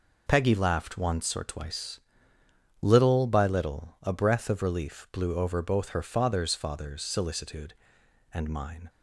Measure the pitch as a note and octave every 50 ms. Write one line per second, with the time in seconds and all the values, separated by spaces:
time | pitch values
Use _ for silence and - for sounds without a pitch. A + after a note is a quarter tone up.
0 | _ _ _ _ _ - - C#3+ C3 B2 A2+ F#2+ F#2+ F2+ E2+ D#2+ - - - -
1 | F2+ F2 E2 E2 - - - F#2 - - - - - D#2+ - - - - - -
2 | _ _ _ _ _ _ _ _ _ _ _ _ _ _ _ _ - G2+ A2 B2
3 | B2+ B2+ B2+ B2+ C3 A#2+ A2 G#2 G2+ F#2+ F#2+ F#2 E2 D#2 C#2+ C#2+ - - _ _
4 | - G2 F#2 - G#2 G#2 A#2 A#2 - - G#2+ F#2+ G2 F#2 F2 F2 D2+ C#2 - -
5 | - _ - F#2 F2+ F2 E2 F2 F2+ E2+ F2+ F2 E2 - G2 G2+ F#2+ - - E2
6 | D2+ - - A#2 B2 B2+ G#2 F#2 E2+ D#2+ - - - D#2 D2 D2 D2 D2 C#2+ D2
7 | - - - G#2 F#2 D#2+ D2+ - D2+ - - D#2 D2+ D2+ - _ _ _ _ _
8 | _ _ _ _ _ _ - F2 D#2 D2+ D#2 D2 C#2+ D2 D#2+ E2 F2 E2 _ _